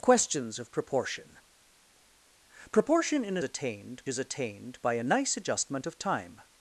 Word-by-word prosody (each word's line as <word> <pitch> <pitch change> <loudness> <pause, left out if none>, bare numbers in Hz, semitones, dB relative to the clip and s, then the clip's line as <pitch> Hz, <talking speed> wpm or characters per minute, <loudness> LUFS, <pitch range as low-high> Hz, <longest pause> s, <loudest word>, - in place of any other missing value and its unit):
Questions 150 - +5
of 120 -1 -11
Proportion - - -2 1.3
Proportion 305 +4 +4
in 195 -4 -3
a - - 0
attained 125 -3 -6
is 135 -2 -1
attained 125 -3 -6
by 120 -1 +2
a 115 - -1
nice 260 - +3
adjustment 135 -8 -1
of 165 - -7
time. 115 - -3
135 Hz, 135 wpm, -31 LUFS, -, 1.3 s, Questions